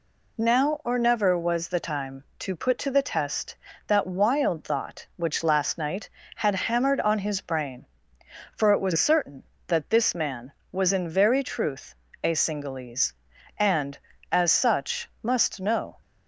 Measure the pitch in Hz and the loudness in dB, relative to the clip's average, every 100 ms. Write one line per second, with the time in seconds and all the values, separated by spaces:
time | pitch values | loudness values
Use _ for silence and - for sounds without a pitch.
0 | _ _ _ - 226 247 285 311 240 247 | _ _ _ -2 2 4 4 0 -2 2
1 | 240 240 196 180 170 170 170 175 170 147 | 2 4 4 2 2 0 0 -4 -2 -4
2 | 135 135 - _ - 175 - 247 277 262 | -4 -8 -16 _ -6 -2 0 0 2 0
3 | 269 165 143 - - - - - - 208 | 0 -2 -2 -4 -8 -14 -20 -20 0 0
4 | - 180 214 285 240 160 - 139 - - | 2 0 2 2 0 -2 -4 -4 -4 -14
5 | - - 165 - 160 151 147 - 151 190 | -20 -4 -2 0 2 2 0 -4 -4 -4
6 | - - - - 208 196 - 240 269 269 | -8 -20 -20 0 0 0 -2 0 2 2
7 | - 214 202 196 - 160 143 127 - _ | 2 0 0 -4 -2 -2 -2 -8 -16 _
8 | _ _ _ - - - 214 202 190 160 | _ _ _ -20 -20 0 4 4 2 0
9 | - 311 - 139 - _ - 165 - 226 | 2 2 0 -14 -18 _ -2 -2 2 2
10 | 220 180 151 123 127 _ _ 185 180 185 | 2 -2 -4 -4 -10 _ _ -2 0 0
11 | 170 170 208 262 262 - 175 135 - - | 0 2 4 2 -2 -2 -2 -2 -14 -20
12 | _ - 165 156 - 151 143 135 123 123 | _ -6 -2 -2 -2 -4 -6 -8 -10 -6
13 | - _ _ _ - - 208 165 139 143 | -6 _ _ _ -20 -2 0 2 -2 -8
14 | _ - _ 180 175 - 262 156 - - | _ -20 _ 0 2 2 2 2 -2 -8
15 | - _ 214 247 - - 190 220 92 - | -10 _ -2 0 -2 -2 -2 -2 -4 -12
16 | _ _ | _ _